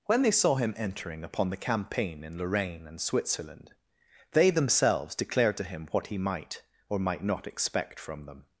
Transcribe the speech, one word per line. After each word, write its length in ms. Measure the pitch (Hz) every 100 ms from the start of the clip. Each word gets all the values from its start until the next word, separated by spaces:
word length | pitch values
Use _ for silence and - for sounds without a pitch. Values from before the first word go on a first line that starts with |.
When 160 | - 240
they 100 | 262
saw 240 | 202 170
him 180 | 135 113 107
entering 460 | 107 95 90 80
upon 260 | 80 - 95
the 80 | 92
campaign 640 | - 110 98 - 95 78
in 140 | 78 85
Lorraine 500 | 90 104 95 82 80
and 120 | 82
Switzerland, 720 | - 123 - - 78 76 - _ _ _ _ - _
they 160 | 151 185
themselves 680 | 160 135 - 127 80 78
declared 420 | - 104 - 117 101
to 60 |
him 240 | 90 85 80
what 160 | 101 -
he 100 | 101
might 460 | 98 87 - - _ _ _
or 100 | 101
might 240 | 92 80
not 240 | 101 92 -
expect 520 | - - - - -
from 240 | - 76
them. 220 | 73 69 - _